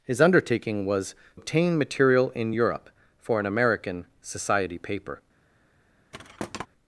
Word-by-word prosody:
His 130 +2 -2
undertaking 115 - +3
was 95 -2 -3 0.2
obtain 165 +1 0
material 130 -1 +3
in 110 -1 -4
Europe 115 +1 -1 0.3
for - - -1
an 105 - -2
American 100 -4 0 0.2
"society 95 -3 -2
paper." 100 +2 -10
115 Hz, 105 wpm, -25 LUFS, 100-130 Hz, 0.3 s, undertaking